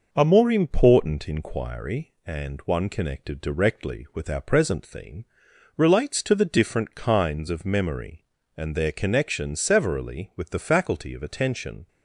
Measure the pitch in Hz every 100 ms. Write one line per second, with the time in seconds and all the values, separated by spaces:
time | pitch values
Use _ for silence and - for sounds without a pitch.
0 | _ - 151 202 233 220 170 - 123 123
1 | 76 76 - 78 - 71 60 58 60 120
2 | 160 _ - 76 69 69 - 85 98 -
3 | 80 67 - 71 73 73 104 - - 60
4 | 64 - 80 73 - 143 160 85 - -
5 | - - - _ _ _ _ - 160 190
6 | 285 - - 208 196 - 107 117 107 -
7 | - 107 82 76 78 82 95 101 90 65
8 | 53 - _ _ _ - 78 76 78 -
9 | 98 120 143 - 73 73 - 208 113 69
10 | 60 65 92 - - 87 - 165 185 90
11 | 67 64 73 - 131 123 69 53 - _